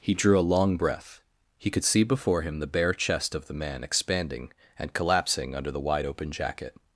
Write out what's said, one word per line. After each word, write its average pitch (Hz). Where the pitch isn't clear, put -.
He 101
drew 101
a 87
long 92
breath. -
He 104
could -
see 110
before 104
him 78
the 73
bare 87
chest -
of 76
the 76
man 73
expanding 69
and -
collapsing 82
under 69
the 71
wide 71
open 71
jacket. -